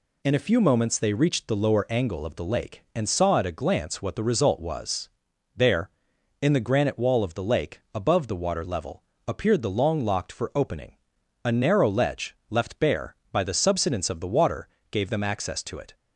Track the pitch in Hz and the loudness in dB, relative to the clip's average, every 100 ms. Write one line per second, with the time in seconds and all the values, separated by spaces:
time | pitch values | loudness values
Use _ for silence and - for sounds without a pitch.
0 | _ _ 139 143 - 240 180 120 117 - | _ _ 0 0 2 4 6 4 2 0
1 | 110 104 165 - - 104 107 107 - 117 | 0 2 0 0 -4 0 2 2 2 -2
2 | 127 80 78 80 87 110 - - _ 117 | -2 -4 -6 -6 -4 -2 -4 -16 _ -6
3 | 107 - 190 156 92 85 143 165 80 - | -2 2 4 4 0 -2 -2 -2 -4 -6
4 | 98 101 110 113 139 - 80 65 - - | -6 -2 -2 2 2 2 -4 -6 -6 -8
5 | - _ _ _ _ - 123 87 87 _ | -10 _ _ _ _ 2 2 2 -2 _
6 | _ _ _ _ 147 143 110 135 143 - | _ _ _ _ 2 2 2 2 0 0
7 | 123 127 98 82 95 104 76 - _ 110 | 0 2 0 -4 -2 0 -2 -12 _ -2
8 | 98 180 127 92 87 82 85 87 78 - | 2 2 0 -4 -2 -4 -4 -6 -6 -14
9 | _ _ - - 202 190 110 98 147 160 | _ _ -8 -2 2 2 2 0 0 0
10 | 110 92 - - 120 143 135 78 62 _ | 0 -2 -4 -6 -2 0 -2 -4 -12 _
11 | _ _ _ _ 123 120 135 202 123 101 | _ _ _ _ 0 2 2 4 2 2
12 | 87 69 - _ _ 113 - - 156 90 | 0 -2 -12 _ _ -4 -4 -2 0 0
13 | 62 _ _ 110 92 90 190 190 180 110 | -4 _ _ -2 -2 0 0 2 0 -2
14 | 87 87 92 120 165 69 - _ _ 107 | -4 -4 -2 2 2 -2 -10 _ _ -4
15 | 98 107 101 104 - - - 73 - _ | -2 -2 -4 -4 -6 -8 -10 -14 -14 _
16 | _ | _